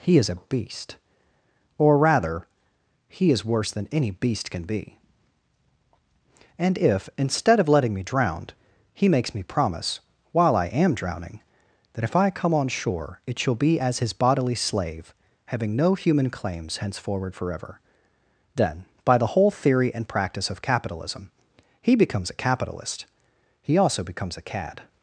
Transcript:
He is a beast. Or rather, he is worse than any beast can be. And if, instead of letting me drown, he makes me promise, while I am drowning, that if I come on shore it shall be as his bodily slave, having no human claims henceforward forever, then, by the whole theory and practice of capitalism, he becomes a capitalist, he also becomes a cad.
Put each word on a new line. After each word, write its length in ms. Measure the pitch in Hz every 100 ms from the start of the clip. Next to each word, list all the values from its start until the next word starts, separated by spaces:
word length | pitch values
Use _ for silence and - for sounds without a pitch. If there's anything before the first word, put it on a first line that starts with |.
He 160 | - 175
is 120 | 113
a 80 | 87 _
beast. 460 | 127 - - - - _ _ _ _ _ _ _ -
Or 200 | 151 143
rather, 500 | 156 143 82 85 - _ _ _ _ _ _
he 220 | - 185
is 160 | 113
worse 240 | 104 113 104
than 180 | 107 101
any 180 | 156 120
beast 400 | 90 123 - -
can 140 | 90
be. 340 | 85 107 - _ _ _ _ _ _ _ _ _ _ _ _ _ _ _ _ -
And 200 | 180 180
if, 300 | 156 95 - -
instead 400 | 139 - - 226
of 100 | 151
letting 240 | 147 123
me 80 | 98
drown, 460 | 92 131 110 80 92 - _ _ _
he 120 | - 202
makes 280 | 139 113
me 80 | 104
promise, 560 | 90 - 120 82 - - _ _ _
while 240 | 165 170
I 120 | 107 87
am 280 | 110 185
drowning, 460 | 113 92 85 85 110 _ _ _ _ _
that 100 | -
if 120 | -
I 160 | 175 196
come 220 | - 175
on 140 | 156 131
shore 540 | - - 87 73 - -
it 100 | 120
shall 180 | -
be 240 | 117 147 160
as 220 | 127 123
his 140 | 117
bodily 420 | - 127 139 123
slave, 580 | 120 - 104 85 80 - _ _ _ -
having 280 | 117 110
no 200 | 110 170
human 340 | 190 175 147 131
claims 480 | - 101 85 80 -
henceforward 580 | 104 - - 98 92
forever, 460 | - 90 82 - - _ _ _ _ _ _ _
then, 300 | - 95 78 - _
by 140 | - 123
the 160 | 117
whole 180 | - 202
theory 420 | - 147 131 127
and 140 | 117 110
practice 420 | 107 95 - -
of 120 | 92
capitalism, 680 | - 120 - 82 85 - 95 _ _ _ _ _
he 140 | -
becomes 340 | 247 185 98 87
a 100 | -
capitalist, 640 | 127 131 - 85 - - - _ _ _ _ _
he 160 | - 165
also 280 | 175 -
becomes 320 | 90 - 95 82
a 40 |
cad. 420 | - 101 78 - - _